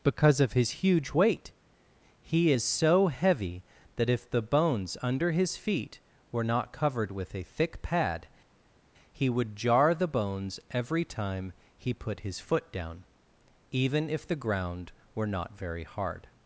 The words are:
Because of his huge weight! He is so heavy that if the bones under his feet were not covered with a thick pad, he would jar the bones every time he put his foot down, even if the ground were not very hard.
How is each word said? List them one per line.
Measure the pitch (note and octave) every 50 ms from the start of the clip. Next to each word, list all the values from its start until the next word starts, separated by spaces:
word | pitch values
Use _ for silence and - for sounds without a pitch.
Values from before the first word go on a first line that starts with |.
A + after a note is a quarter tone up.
| _
Because | D3 - - D#3 D3+ C#3+ C3
of | C#3+ B2 -
his | C3 A#2+ -
huge | - - - F#3+ F#3 E3 C#3 -
weight! | - D3+ F#3+ A3+ F3 - _ - _ _ _ _ _ _ _ _ _ _ _ _ _ _
He | _ - D#3 E3 F3 E3
is | C3+ A#2 -
so | - - - D#3+ D#3 E3+ F#3+ G3
heavy | F3 B2+ B2 E3 F#3+ E3+ A#2+ G2+ F2 F2+ F#2 - _ _ - _ - _
that | - A#2 A#2
if | B2 A#2 - _
the | - A#2+
bones | G#2+ - C#3+ D3 E3+ E3 C3 G#2 F#2 F2+ - -
under | - B2 B2+ C3+ E3 F3
his | D#3 E3+ F#3 E3+ -
feet | - - G#3+ G3+ D3+ G#2+ - - - _ _ _ _ _ _
were | - A#2 A#2
not | A2+ A#2 B2 - - -
covered | - D3+ D3 C3 A#2+ G#2+ G2
with | G2 G2 F#2 - -
a | F#2+ F2+
thick | - - - D#3 - - -
pad, | - - F3 F3 C#3+ F#2+ E2+ E2+ - - - _ _ _ _ _ _ _ _ _ _ _ _ - _ _
he | _ - C#3 B2+
would | A#2 B2 A#2+ G#2+ G#2
jar | G2+ A2+ A#2+ A#2 B2+ C#3+ D#3+ E3+
the | D#3+ F#3
bones | E3 C#3+ A#2+ G#2 G2 G2 G2 G2 G2 - - _ _
every | - B2 A#2+ - D#3+ E3 E3+
time | _ - - G#2 G2 F#2+ F#2+ F#2+ F#2 - _ _ _ _
he | _ - B2+ A#2+
put | _ - A2+ G2+ -
his | - G2+ F2+ -
foot | - - D#3+ E3 - _
down, | - F#2+ E2 E2 E2 F2 F#2 _ _ _ _ _ _ _ _ _ _ _ _ _
even | - B2+ C3 C3 C3+ D3+ D#3 D#3
if | D3+ D3+ -
the | - E3+
ground | C#3+ B2 A2 G2+ F#2+ F#2 F2+ F2 F2+ F2 - - _ _ _ _
were | A2 A2
not | G#2 G2 F2+ E2+ - G2+
very | - G2 F2 E2 E2+ D#2+
hard. | - - - G2 F2 E2+ E2+ - - _ _ _